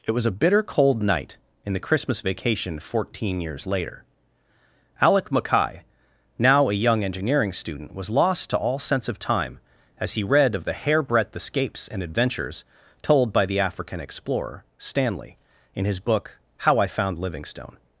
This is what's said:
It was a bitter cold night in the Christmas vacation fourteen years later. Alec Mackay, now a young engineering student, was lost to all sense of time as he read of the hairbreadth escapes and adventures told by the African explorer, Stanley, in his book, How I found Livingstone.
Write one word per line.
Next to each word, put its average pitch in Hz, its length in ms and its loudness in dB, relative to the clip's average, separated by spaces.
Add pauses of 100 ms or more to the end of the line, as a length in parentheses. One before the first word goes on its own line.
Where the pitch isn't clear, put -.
It - 80 -2
was 113 140 0
a 113 60 4
bitter 185 320 2
cold 139 400 2
night 87 340 0 (260)
in 101 100 -4
the 95 60 -2
Christmas - 420 0
vacation 95 580 -2
fourteen 98 600 -4
years 78 280 -6
later. 92 360 -4 (960)
Alec 190 320 4
Mackay, 90 520 0 (560)
now 135 300 6
a 104 140 0
young 113 200 4
engineering 98 500 0
student, 73 400 -8
was 95 160 -8
lost 165 400 0
to - 80 0
all 127 220 -2
sense - 280 -2
of 113 120 -4
time 78 400 -2 (400)
as 107 140 -2
he 107 100 -2
read 127 320 4
of 90 100 -6
the - 80 -2
hairbreadth 135 600 0
escapes - 520 -2
and 98 140 -6
adventures 82 640 -2 (400)
told 131 280 4
by 101 140 4
the 95 140 0
African 92 400 -4
explorer, 78 640 -6 (160)
Stanley, 104 580 -4 (380)
in 101 100 -2
his 101 140 0
book, - 400 -2 (180)
How 139 220 2
I 101 80 4
found 98 320 -2
Livingstone. 78 580 -8 (240)